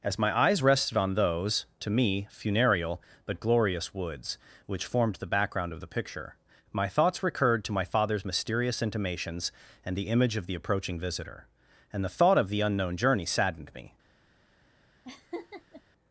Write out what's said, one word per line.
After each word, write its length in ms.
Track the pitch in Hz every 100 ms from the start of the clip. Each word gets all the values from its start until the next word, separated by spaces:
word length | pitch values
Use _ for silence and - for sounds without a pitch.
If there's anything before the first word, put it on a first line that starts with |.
As 140 | 101 98
my 180 | 107
eyes 280 | 113 147 196
rested 340 | 135 135 - 113
on 180 | 95
those, 520 | 98 95 82 101 - - _
to 100 | -
me, 360 | 110 113 98 98
funereal 720 | - 107 101 123 95 82 87 - - -
but 140 | 95
glorious 540 | 110 120 104 87 -
woods, 440 | 98 87 71 - - - - -
which 200 | 95 -
formed 300 | 123 117 -
the 100 | 90
background 480 | 101 101 98 87
of 80 | 80
the 120 | 82
picture, 420 | 120 - 78 52 - _ _ _
my 160 | 101 98
thoughts 340 | - 175 -
recurred 420 | 185 - 127 117 101
to 60 |
my 120 | 101
father's 420 | 90 110 107 104
mysterious 560 | 92 - - 113 123 117
intimations 720 | 113 107 92 87 90 85 - - - -
and 120 | - 92
the 120 | 95
image 280 | 117 127 107
of 100 | 87
the 80 |
approaching 460 | 87 - 98 95 87
visitor; 480 | 90 85 82 50 - _ _ _ _
and 120 | 101
the 100 | 95
thought 240 | - 175 180
of 100 | 98
the 120 | 104
unknown 360 | 104 98 92 87
journey 280 | 123 117
saddened 500 | 82 - 98 82 71
me. 180 | 64 55 _ _ _ _ _ _ _ _ _ _ _ 254 - _ 349 - - _ - _ _ _